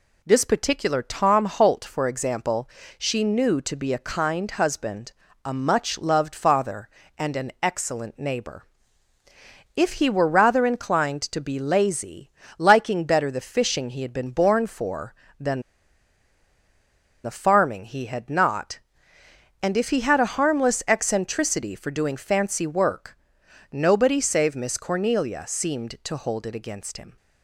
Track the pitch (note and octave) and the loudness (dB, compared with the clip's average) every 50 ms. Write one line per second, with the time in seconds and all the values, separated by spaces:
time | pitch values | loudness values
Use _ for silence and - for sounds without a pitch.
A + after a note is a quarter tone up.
0 | _ _ _ _ _ D#3+ G3+ B3 - - A3 G3 - - C#4+ - - F3+ C#3+ C3 | _ _ _ _ _ 4 4 4 6 0 -2 0 0 -2 -2 -2 -2 -2 -2 -2
1 | A#2+ _ - - G3 G3 G3+ G#3+ G#3+ F#3+ - - A3+ F#3+ B2+ - - - - - | -4 _ -4 0 2 4 4 4 2 0 2 4 4 4 4 2 -6 -8 -4 -2
2 | C3+ B2+ B2+ - C#3 B2+ B2 C3+ - B2 A2+ A2+ A#2+ - - - - - - _ | -2 -2 -2 -2 -2 -2 -4 -2 -2 -2 -2 -2 -4 -8 -18 -20 -20 -20 -14 _
3 | - - - A3 G#3+ G#3 G#3 A#3 C4 B3 F3 C3+ C3+ - D3 C#3 C#3 C3+ B2+ A#2+ | -6 -2 0 0 0 2 2 2 2 2 2 0 -2 -6 -8 -6 -4 -4 -4 -4
4 | _ - - F3 D#3 D#3 D#3+ F3 G3 G#3 - - F3 D#3 D3 - - A2 G2+ G#2 | _ -6 -4 -2 -2 0 -2 -4 -6 -6 -2 0 0 0 0 -4 -8 -8 -8 -8
5 | A#2 - _ _ _ _ _ _ _ C3+ C3 C3 C3 D3 F#3 A#3 - - - - | -12 -16 _ _ _ _ _ _ _ -6 -6 -2 0 2 2 2 0 -4 -8 -4
6 | - D#3+ D#3+ D#3 D3+ D3+ - - - D#3+ D3 C3+ C3 A#2+ G2+ G#2 A2 _ _ - | -2 2 2 2 2 0 -6 0 4 4 4 4 2 -4 -8 -10 -14 _ _ -20
7 | _ _ _ - D#3 D3+ C#3+ C3+ C3+ B2+ - _ - F#3 - - - - C3 A#2 | _ _ _ -6 -6 -4 -4 -4 -6 -8 -6 _ -2 -2 -2 -4 -8 -6 -6 -8
8 | A#2 G#2+ - - C#3+ C#3+ C3 A#2+ A2+ - - - _ _ _ _ _ _ _ _ | -8 -10 -10 -6 -4 -4 -4 -4 -8 -12 -16 -16 _ _ _ _ _ _ _ _
9 | _ _ _ _ _ - _ - - - - - _ _ _ B3+ E4 F4+ - - | _ _ _ _ _ -20 _ -20 -20 -20 -20 -20 _ _ _ 0 0 0 2 0
10 | D4+ C4+ G#3 F#3 E3+ D#3 D#3 F#3 G#3 A#3 A#3 C4 B3 B3 A#3+ A#3+ - - F#3 D#3+ | 0 2 4 2 2 4 6 6 6 6 6 4 2 2 0 -2 -2 0 0 2
11 | D3+ C#3+ C#3+ C#3+ - - - - - C#3+ C3+ C3+ C3+ C#3+ E3+ G3+ G3+ G3+ E3 - | 2 0 -2 -6 -8 -8 -8 -8 -6 -6 -6 -4 -2 2 2 2 2 2 0 -4
12 | G#2 F#2+ D#2+ F#2+ C#3 _ _ _ - - - - E3 F#3+ G#3+ A3+ - - G#3 F3 | -8 -12 -14 -18 -20 _ _ _ -20 -20 -12 2 6 8 8 8 6 0 -2 -2
13 | E3 D3+ E3 D#3 D3 C#3 C3 B2+ - - - B3 A#3+ - - D#3 C3 A#2+ B2 C3+ | 2 2 2 2 2 0 -4 -6 -8 -2 -2 0 0 0 -2 -4 -6 -6 -8 -8
14 | C3 B2 A#2+ C3 B2+ B2+ B2 E3 F3 G3 G#3+ A3+ A3+ G#3 - - A#2+ F#2+ F#2 D2+ | -10 -6 -6 -6 -6 -4 0 4 4 4 4 4 0 -4 -6 -6 -6 -4 -4 -6
15 | D2 - _ _ _ _ _ _ C#3 C#3 C3+ B2+ - _ _ _ _ _ _ _ | -8 -12 _ _ _ _ _ _ -4 -4 -4 -4 -6 _ _ _ _ _ _ _
16 | _ _ _ _ _ _ _ _ _ _ _ _ _ _ _ _ _ _ _ _ | _ _ _ _ _ _ _ _ _ _ _ _ _ _ _ _ _ _ _ _
17 | _ _ _ _ - A2+ - - - G3 G3 G3+ F#3 C3+ A2 F#2+ F#2 A2+ C3+ C3+ | _ _ _ _ -12 -12 -12 0 2 6 6 6 6 4 -2 -10 -12 -10 -8 -8
18 | B2+ A2+ B2+ A#2+ A#2 - C#3+ F3 F#3 C#3 G#2 G#2 - _ - - _ _ _ _ | -8 -6 -8 -10 -8 -4 2 2 2 2 2 -4 -8 _ -14 -18 _ _ _ _
19 | _ _ _ _ _ - - _ _ _ _ _ - G3 F#3+ A3+ A#3+ - C#4+ C4+ | _ _ _ _ _ -20 -20 _ _ _ _ _ -4 0 0 0 0 0 -2 -2
20 | A3+ C4+ D4 C#4 B3 G#3 - - C#4 D#4 D#4 C#4+ C4+ B3 A#3 - - - A3+ - | 2 2 2 2 2 0 0 0 2 2 2 2 2 0 0 0 0 0 0 0
21 | - - A3 G3 F#3 - - - - - - D#3 A#2+ G2+ F#2+ - - D3 C#3+ D3+ | 0 -2 0 -2 -2 -2 -4 -4 -2 -2 -2 -4 -6 -8 -12 -8 -10 -8 -4 -2
22 | D3+ D3 C3+ - - - G3+ G3 G3+ G3 - - E3+ D3+ D3+ F#3 F#3+ D3+ F#2 - | -2 -2 -4 -6 -2 0 0 2 2 -2 -2 -4 -4 -2 0 2 2 2 0 -2
23 | _ - - _ _ _ _ _ _ _ - - - _ - C#3 D3+ E3+ G3+ G#3 | _ -20 -20 _ _ _ _ _ _ _ -20 -20 -20 _ -6 0 2 4 4 4
24 | B3 C4 C#4 C#4+ C4 - - D#3+ D3+ D#3 C#3 C3 B2 B2 - - - - F3 F3+ | 4 2 2 0 -2 0 2 2 2 2 0 -4 -6 -6 -6 -8 -4 -4 -4 -2
25 | F#3+ A3+ A#3+ G#3 D#3 A#2+ F#2+ D2 E2 - - - - E3+ D3 B2 A#2 A2+ - - | 0 0 0 0 -2 -4 -6 -10 -10 -8 -6 -4 -4 -4 -4 -6 -8 -10 -12 -12
26 | _ - D#3+ C3+ - B2 A2+ A2 - A2+ A2 A2+ - A#2 G#2 G2+ - - - - | _ -8 -8 -6 -4 -4 -6 -4 -6 -8 -10 -10 -10 -10 -12 -10 -12 -14 -14 -14
27 | A2 - - _ _ _ _ _ | -18 -20 -20 _ _ _ _ _